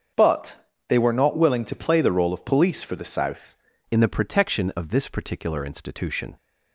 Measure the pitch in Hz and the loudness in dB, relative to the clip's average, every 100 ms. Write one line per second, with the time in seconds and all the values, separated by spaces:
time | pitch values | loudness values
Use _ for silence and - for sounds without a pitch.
0 | _ - 196 90 - - _ _ _ 123 | _ 4 4 4 -4 -10 _ _ _ 2
1 | 120 120 143 160 160 123 110 - - 165 | 2 2 2 4 2 2 -4 -6 0 2
2 | 127 92 87 90 - 135 185 - - 87 | 2 2 0 -2 0 2 2 0 -4 -6
3 | - - 71 71 - - _ _ _ 113 | -4 -2 -2 -6 -16 -20 _ _ _ 2
4 | 113 - 104 202 196 - 92 - 80 120 | 2 0 0 0 0 -2 -4 -4 -4 -4
5 | - - - 87 82 78 71 - - - | -2 -8 -8 -8 -4 -4 -6 -8 -10 -8
6 | 82 - - - _ _ _ | -6 -6 -10 -16 _ _ _